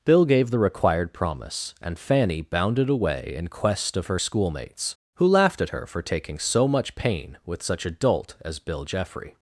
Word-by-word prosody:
Bill 170 +3 +8
gave 130 -4 +4
the 125 - +1
required 85 -5 +2
promise 85 -8 -5
and 85 -1 -8
Fanny 115 - +2
bounded 100 - 0
away 135 -8 0
in 85 +2 -7
quest 105 +1 -1
of 90 -2 -3
her 95 - -1
schoolmates, 90 - -2 0.2
who 180 - +4
laughed 195 -1 +5
at - - -1
her - - -6
for - - -6
taking 75 - -5
so 125 +4 +3
much 135 -3 0
pain - - -3
with - - -8
such - - -3
a 90 - -3
dolt 80 - 0
as 80 -2 -8
Bill 75 -5 -7
Jeffrey. 95 +2 -7
95 Hz, 190 wpm, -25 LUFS, 85-130 Hz, 0.2 s, Bill